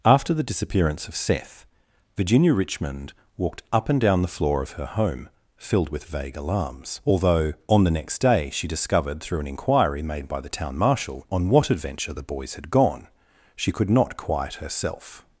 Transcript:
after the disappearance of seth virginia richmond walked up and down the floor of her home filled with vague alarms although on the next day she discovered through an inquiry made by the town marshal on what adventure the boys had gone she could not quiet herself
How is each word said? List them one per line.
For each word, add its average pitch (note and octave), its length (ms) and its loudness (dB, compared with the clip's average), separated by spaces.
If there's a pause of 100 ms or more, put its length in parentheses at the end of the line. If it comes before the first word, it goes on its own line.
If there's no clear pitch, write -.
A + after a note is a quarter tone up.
after C3+ 300 6
the D#3 80 0
disappearance F2 680 0
of - 80 -14
seth - 520 -4 (500)
virginia A#2+ 380 4
richmond C#2 580 -4 (240)
walked - 240 -4 (100)
up A2+ 160 2
and C#3+ 140 2
down G2 220 4
the E2+ 100 -4
floor D2 300 0
of - 80 -10
her C#2+ 160 -8
home E2 420 -4 (280)
filled F#2+ 320 0
with D2+ 160 -8
vague C#2 300 -8
alarms D2 720 -6
although E2+ 480 4 (160)
on G#2+ 140 8
the F2 80 4
next D#2 280 -4
day G2 300 4
she - 180 -6
discovered D#2+ 540 -2
through D#2+ 200 -4
an D2 60 -6
inquiry D2+ 540 0
made D2+ 260 -6
by C#2 120 -6
the C#2+ 100 -12
town C#2+ 260 -8
marshal E2 560 -2
on F#2 200 0
what C#3+ 180 4
adventure C#2+ 440 -4
the C2+ 100 -10
boys C2+ 320 -10
had D2+ 160 -12
gone F2 380 2 (460)
she - 160 -2
could G2 200 0
not A#2+ 260 2
quiet C#2+ 380 -6
herself - 680 -10 (160)